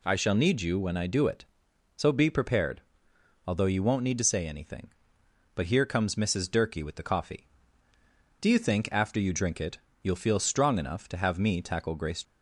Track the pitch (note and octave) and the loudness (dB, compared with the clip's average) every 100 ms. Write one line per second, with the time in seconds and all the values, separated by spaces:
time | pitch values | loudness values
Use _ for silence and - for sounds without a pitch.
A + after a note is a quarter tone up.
0 | - F#2+ G#2+ G2+ E3 C#3+ E2+ F#2 F#2 F2 | 0 0 2 4 4 2 0 0 0 -2
1 | F2+ B2 C#3+ - - _ _ _ _ - | 0 0 0 -2 -16 _ _ _ _ 0
2 | D3+ C3+ D#3 D3 - A2+ D2+ A#1+ _ _ | 0 4 2 2 0 0 0 -6 _ _
3 | _ _ _ _ - F2+ F#2+ F#2+ G#2 C3 | _ _ _ _ -6 0 2 2 2 0
4 | B2+ B2 A#2+ G2+ D#2+ D2 - - - _ | 0 0 0 0 -4 -10 -12 -14 -14 _
5 | _ _ _ _ _ - E2+ B2 C3+ A#2+ | _ _ _ _ _ -6 0 2 2 0
6 | G#2+ - G#2+ G2 F#2 A2+ A2 - D2+ - | 0 0 -2 -2 0 0 0 -2 -8 -10
7 | - F#2 - - _ _ _ _ _ _ | -2 -2 -2 -16 _ _ _ _ _ _
8 | _ _ _ _ G3+ A#3+ A#3 G#2 A2 G#2 | _ _ _ _ 2 4 2 0 0 0
9 | A2 G#2+ G2 E2+ F2+ - D#2+ - _ _ | 0 0 0 0 -2 -2 -8 -8 _ _
10 | F#2+ F2 A2 G2+ - - C#3+ A2 C#2+ D#2 | -4 -2 0 2 2 2 2 2 -2 -8
11 | - F2+ F#2+ F2 G#2+ F2+ - E2 - D#2+ | -8 -2 -2 2 0 0 -4 -6 -4 -4
12 | D#2+ E2+ - _ | -4 -6 -12 _